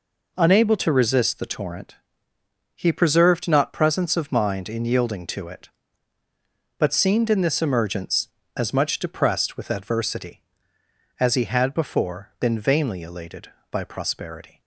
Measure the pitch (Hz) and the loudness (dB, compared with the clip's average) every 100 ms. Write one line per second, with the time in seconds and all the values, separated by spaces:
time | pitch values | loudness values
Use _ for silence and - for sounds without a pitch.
0 | _ _ _ - 170 196 220 220 - 135 | _ _ _ 2 4 6 4 2 2 2
1 | 117 131 113 - 117 - 92 87 - _ | 4 2 0 -4 -8 -6 -6 -8 -12 _
2 | _ _ _ _ _ _ _ _ 175 160 | _ _ _ _ _ _ _ _ -2 2
3 | 165 156 175 170 - 151 - - 156 165 | 2 6 4 4 2 2 2 0 0 2
4 | 175 - 151 123 104 98 92 113 117 127 | -2 -2 0 0 2 -2 -4 -4 0 2
5 | 120 98 90 - 87 90 - _ _ _ | 0 -4 -6 -8 -8 -12 -18 _ _ _
6 | _ _ _ _ _ _ _ _ 147 - | _ _ _ _ _ _ _ _ -2 2
7 | 190 214 226 208 175 - 156 127 107 101 | 2 2 2 2 0 0 0 2 0 -4
8 | 92 - - _ _ - 113 131 151 - | -4 -6 -6 _ _ -6 -2 0 -2 -4
9 | 175 - 131 95 - - - 101 - 113 | -6 0 0 0 -4 -8 -4 -6 -2 -2
10 | - - 87 - _ _ _ _ _ _ | -2 -6 -10 -16 _ _ _ _ _ _
11 | _ _ 127 127 113 123 131 151 151 139 | _ _ 0 0 0 0 0 -2 -2 -2
12 | 92 90 98 _ 120 110 104 147 143 92 | -2 -6 -14 _ -2 0 0 0 0 -6
13 | 85 87 85 113 - _ _ 101 92 - | -8 -10 -10 -14 -16 _ _ -6 -6 -8
14 | 87 - 85 80 - _ | -8 -8 -10 -12 -16 _